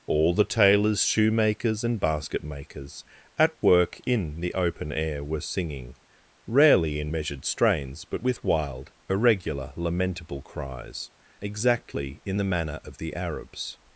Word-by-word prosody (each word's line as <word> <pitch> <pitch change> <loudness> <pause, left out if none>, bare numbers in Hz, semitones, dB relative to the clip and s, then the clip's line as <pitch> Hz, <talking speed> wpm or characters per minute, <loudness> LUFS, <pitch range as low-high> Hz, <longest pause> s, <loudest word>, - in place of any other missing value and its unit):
All 80 +3 +3
the 105 +3 +4
tailors, 105 -1 +5
shoemakers, 110 +1 +2
and 120 -1 0
basket 80 -3 -1
makers, 70 -2 -10 0.3
at - - +4
work 90 -1 +4
in 90 -11 -1
the 90 +1 -3
open 85 -5 -1
air, 75 -1 -2
were 75 +1 -4
singing, 75 -7 -5 0.5
rarely 110 - +5
in 75 +1 -4
measured 75 -4 -4
strains, 70 +3 +1
but - - -6
with 125 -1 -1
wild, 70 -4 -1 0.2
irregular, 95 - +1
lamentable 85 -4 -3
cries, 65 -2 -9 0.3
exactly 105 - -1
in 100 0 -2
the 100 - 0
manner 85 -5 -2
of - - -14
the - - -6
Arabs. - - -6
85 Hz, 140 wpm, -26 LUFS, 75-105 Hz, 0.5 s, tailors